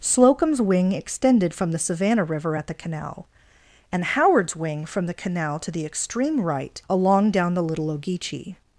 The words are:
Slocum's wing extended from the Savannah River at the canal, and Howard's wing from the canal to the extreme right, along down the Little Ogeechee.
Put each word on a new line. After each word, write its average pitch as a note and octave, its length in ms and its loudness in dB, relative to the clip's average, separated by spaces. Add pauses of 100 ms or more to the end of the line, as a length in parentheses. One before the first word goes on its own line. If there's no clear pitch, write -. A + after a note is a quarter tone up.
Slocum's C4+ 560 4
wing F#3 340 2
extended F#3 600 2
from E3+ 180 -2
the E3 80 -2
Savannah G3 440 0
River D#3 320 -2
at D3+ 140 -6
the D#3+ 60 -8
canal, D#3 540 -10 (640)
and F3+ 140 -2
Howard's D4 500 2
wing D#3 300 -6
from F3 220 -4
the F3 60 -6
canal D#3+ 460 -4
to - 100 -8
the D#3+ 140 -6
extreme C4 560 -2
right, D3 480 -4
along G3 440 4
down F3 220 2
the F3+ 80 0
Little D#3+ 260 -2
Ogeechee. D#3 680 -6 (220)